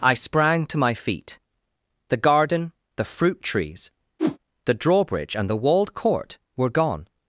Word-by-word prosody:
I 130 Hz, 0 st, +6 dB
sprang 155 Hz, +6 st, +3 dB
to 150 Hz, -, -4 dB
my 120 Hz, -3 st, +3 dB
feet. -, -, -6 dB, 0.7 s
The 130 Hz, -, +1 dB
garden, 155 Hz, +6 st, +3 dB, 0.2 s
the -, -, -2 dB
fruit 175 Hz, +2 st, -1 dB
trees, 80 Hz, +2 st, -3 dB, 0.7 s
the 125 Hz, -, +2 dB
drawbridge 175 Hz, -, +1 dB
and 105 Hz, -2 st, -3 dB
the 110 Hz, 0 st, -1 dB
walled 175 Hz, -, +3 dB
court 225 Hz, -1 st, -2 dB, 0.2 s
were 130 Hz, 0 st, +1 dB
gone. 115 Hz, -, -1 dB
145 Hz, 150 wpm, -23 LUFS, 115-165 Hz, 0.7 s, I